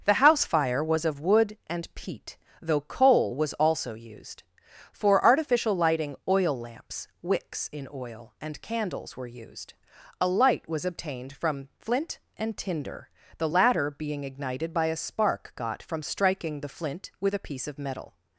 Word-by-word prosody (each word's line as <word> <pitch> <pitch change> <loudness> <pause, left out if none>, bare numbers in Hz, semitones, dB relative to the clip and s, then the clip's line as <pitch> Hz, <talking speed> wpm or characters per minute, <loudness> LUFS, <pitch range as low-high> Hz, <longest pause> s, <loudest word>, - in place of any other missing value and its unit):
The 205 - +7
house 295 +7 +8
fire 145 -3 +2
was 160 +1 +1
of 150 -3 0
wood 210 +6 +4
and 170 0 -5
peat, - - -10 0.2
though 155 -2 +1
coal 255 - +5
was 150 0 -1
also 155 -6 +2
used. 110 -1 -13 0.5
For 200 -2 +4
artificial 245 -6 +5
lighting 160 -4 +1
oil 185 -7 +3
lamps 120 -1 -9
(wicks - - -2
in 145 -2 -8
oil) 120 -3 -10
and 150 0 -8
candles 225 -4 -4
were 130 -1 -7
used. 120 -1 -13 0.4
A 180 - +3
light 245 +7 +4
was 160 +1 -3
obtained 145 -7 -6
from 140 -2 -3
flint 255 +8 -2 0.2
and 220 -1 -4
tinder, 165 -7 -6 0.3
the 160 -1 0
latter 180 -3 +4
being 150 -1 -6
ignited 135 +3 -5
by 165 -1 +1
a 160 0 0
spark 210 +5 -1
got 115 -3 -5
from 160 -2 -5
striking 165 -3 0
the 145 -1 -7
flint 160 +2 -7
with 200 +1 +1
a 200 - -3
piece 140 -1 -5
of 145 - -8
metal. 140 -2 -7
160 Hz, 165 wpm, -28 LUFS, 140-195 Hz, 0.5 s, house